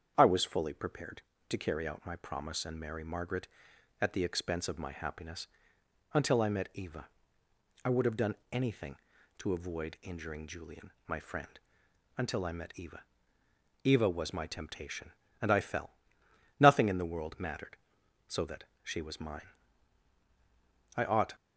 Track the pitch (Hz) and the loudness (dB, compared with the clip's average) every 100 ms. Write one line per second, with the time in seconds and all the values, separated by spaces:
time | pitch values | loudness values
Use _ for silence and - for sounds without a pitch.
0 | _ - 123 90 - 90 78 - 90 - | _ 8 8 8 2 -2 -2 -4 -8 -8
1 | 85 - _ _ _ 113 - 78 80 - | -12 -12 _ _ _ -4 -2 -2 -4 -6
2 | 87 85 - 69 76 78 82 80 78 80 | -8 -10 -6 -6 -4 -6 -6 -8 -8 -8
3 | 80 85 87 92 - _ - - _ _ | -6 -6 -2 -4 -6 _ -20 -20 _ _
4 | 101 101 87 - - 87 - 80 71 - | -2 0 -2 -2 -2 -2 -2 -6 -8 -6
5 | 78 - 82 82 - _ _ _ _ _ | -8 -8 -12 -12 -14 _ _ _ _ _
6 | _ 151 139 123 107 104 95 - 90 76 | _ -2 2 2 4 0 -4 -8 -10 -12
7 | - _ _ _ _ _ _ _ 131 123 | -16 _ _ _ _ _ _ _ 0 2
8 | 120 110 107 - _ 123 127 - 71 67 | 2 2 0 0 _ -2 -2 -4 -12 -12
9 | _ _ _ - 104 87 90 82 80 - | _ _ _ -6 -2 -2 -2 -4 -6 -8
10 | 95 87 80 78 78 85 80 78 - _ | -10 -8 -8 -8 -10 -12 -12 -14 -16 _
11 | - 80 - 82 - - _ _ _ _ | -8 -8 -6 -8 -8 -18 _ _ _ _
12 | _ - 123 113 87 85 82 - 85 - | _ -6 -2 -2 -2 -4 -8 -10 -12 -14
13 | - _ _ _ _ _ _ _ 135 131 | -20 _ _ _ _ _ _ _ 4 6
14 | 104 85 80 85 78 - 78 - 73 - | 6 2 -4 -4 -6 -8 -10 -10 -10 -10
15 | - _ _ _ 107 101 - 80 73 _ | -12 _ _ _ 4 4 2 -4 -4 _
16 | _ _ _ _ _ _ 143 - 110 90 | _ _ _ _ _ _ 10 10 2 2
17 | 85 82 80 - 87 71 - - _ _ | -2 -4 -6 -6 -6 -6 -12 -18 _ _
18 | _ _ _ - 78 71 - _ - 85 | _ _ _ -4 -4 -6 -14 _ -8 -6
19 | 78 76 80 73 - _ _ _ _ _ | -6 -8 -8 -8 -12 _ _ _ _ _
20 | _ _ _ _ _ _ _ _ _ - | _ _ _ _ _ _ _ _ _ -4
21 | 120 110 95 - _ | 2 2 2 -4 _